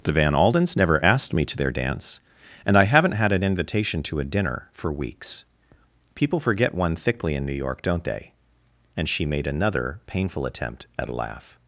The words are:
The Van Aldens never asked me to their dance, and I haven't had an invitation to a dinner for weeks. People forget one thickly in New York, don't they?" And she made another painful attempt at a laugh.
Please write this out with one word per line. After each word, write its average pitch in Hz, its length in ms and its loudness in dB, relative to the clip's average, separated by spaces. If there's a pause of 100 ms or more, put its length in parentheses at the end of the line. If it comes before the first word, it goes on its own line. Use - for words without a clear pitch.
The 80 80 0
Van 76 220 4
Aldens 120 420 4
never 80 300 4
asked 110 300 2
me 78 120 2
to - 120 -6
their 67 140 0
dance, 65 500 -6 (440)
and 101 120 4
I 98 80 8
haven't 143 280 4
had 104 200 2
an 92 100 2
invitation 95 600 -2
to 78 160 -4
a 69 60 -2
dinner 73 480 -4
for 82 200 -4
weeks. - 520 -6 (720)
People 147 260 0
forget 113 340 0
one 85 200 0
thickly 82 400 -2
in 69 100 -2
New 69 80 -4
York, 67 300 -4
don't 87 220 -2
they?" 52 280 -6 (640)
And 80 120 -2
she - 160 -2
made 73 220 -2
another 73 600 -2
painful 92 380 -4
attempt 60 420 -8 (120)
at 60 100 -6
a 60 60 -6
laugh. 55 420 -8 (100)